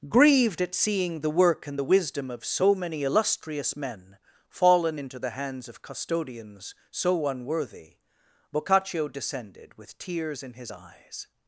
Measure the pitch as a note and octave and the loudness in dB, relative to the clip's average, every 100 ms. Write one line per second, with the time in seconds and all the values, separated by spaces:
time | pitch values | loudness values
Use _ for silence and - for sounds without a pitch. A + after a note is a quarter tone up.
0 | C#3+ A3 D4 C#4 A#3+ E3+ F3+ - G#3+ G3+ | 4 6 8 6 2 0 -4 0 0 0
1 | F3+ E3 D3+ D#3+ F3+ E3 D3 C#3 C#3 F#3+ | -2 -2 0 4 4 4 -4 -4 4 4
2 | D#3+ C#3+ C3 A#2+ - - G3 G3 F3 D#3 | 4 -6 -6 -8 -6 2 4 4 -2 -2
3 | C3+ F3+ G#3+ - - D3+ C3 D3 C#3 G2+ | 2 2 0 -4 -6 -6 -6 -6 -8 -8
4 | F#2 G2 _ _ _ - F3+ F3+ E3 D3+ | -18 -20 _ _ _ 2 6 6 4 -2
5 | C#3 B2+ A#2+ A2 C#3 C3 B2 A2+ - C3+ | -8 -6 -6 -4 -6 -8 -12 -16 -12 -10
6 | - E3 C#3 A#2 G#2+ G2+ - - _ - | -2 -2 -2 -8 -12 -14 -16 -18 _ -2
7 | F3+ F3+ C#3+ C3 B2 D#3+ C3 F#2 D#2+ _ | 0 2 0 -2 -4 -2 -4 -8 -18 _
8 | _ _ _ _ _ D3+ D3+ F#3+ F#3+ E3 | _ _ _ _ _ -4 2 2 2 -4
9 | D3 C3+ - C3+ G#2+ - E2 - G#2+ - | -4 -4 -6 -6 -8 -16 -18 -18 -18 -14
10 | - E3+ D#3+ C#3+ C3 A#2+ A#2 F#2 F2+ - | -6 -4 -4 -6 -10 -12 -12 -12 -14 -20
11 | _ - - _ | _ -14 -14 _